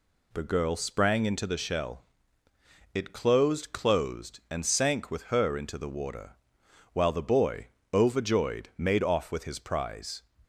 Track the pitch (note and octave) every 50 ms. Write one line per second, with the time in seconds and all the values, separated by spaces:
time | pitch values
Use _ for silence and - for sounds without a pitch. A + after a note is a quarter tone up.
0 | _ _ _ _ _ _ _ E2+ D#2+ D2+ F#2+ F2+ E2 D#2+ E2 - - - _ -
1 | G2+ G2+ G#2+ A2+ A2 G#2 G2+ - - F#2 F2+ D#2+ - - F2+ D#2+ C#2+ A#1+ A#1+ -
2 | _ _ _ _ _ _ _ _ _ _ _ _ _ _ - _ - _ _ G2
3 | F#2 - - - - A#2+ B2 C3 C#3 D3 D3+ D3+ - - - - - A#2 G#2 F2
4 | C#2+ C2 B1 A#1 A#1 - - - _ _ E2 E2+ E2+ - - - C3 C#3+ D3 A#2+
5 | - - E2+ D#2+ - - A#2+ B2 A2 D#2+ C#2+ C#2+ D2 D2 - C#2+ C#2 C#2+ C2+ C#2+
6 | C#2 C#2 A#1+ A1 G1+ - - _ _ _ _ _ _ _ _ - _ _ _ F2+
7 | F2 E2+ D#2 E2+ D2+ - A#2+ C3+ A2 C#2+ A#1 - - _ _ _ _ _ - G2
8 | A#2 B2 A#2+ C3+ A#2 G#2+ A2+ G2+ D#2 C2+ A1+ A1+ A1+ - _ - E2+ F#2 G2+ G#2
9 | F2+ F2 F2 D#2 - - E2+ D#2+ - D#2+ C#2 - _ - F2+ D2+ C2 A1+ G#1+ G#1+
10 | G#1+ - - - _ _ _ _ -